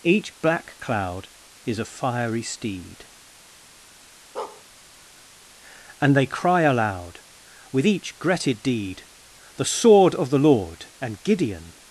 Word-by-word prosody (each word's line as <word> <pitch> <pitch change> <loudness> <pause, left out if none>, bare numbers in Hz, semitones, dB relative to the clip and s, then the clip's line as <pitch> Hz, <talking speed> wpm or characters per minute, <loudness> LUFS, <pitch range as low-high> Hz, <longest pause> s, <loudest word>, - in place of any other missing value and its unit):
Each 180 +5 +1
black 160 +1 -2
cloud 95 -2 -6 0.3
Is - - -5
a - - -5
fiery 120 -3 -4
steed. 100 -5 -10 2.9
And 140 -1 +4
they 135 -2 +4
cry 180 +5 +1
aloud 105 - 0 0.5
With 135 +8 +1
each 200 -6 -1
gretted 155 - -1
deed, 110 -7 -5 0.5
"The - - -4
sword 200 -7 +7
of 165 -7 -3
the 145 - +2
Lord 110 - +2
and 110 -6 -9
Gideon." 100 - -2
130 Hz, 110 wpm, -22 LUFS, 100-165 Hz, 2.9 s, sword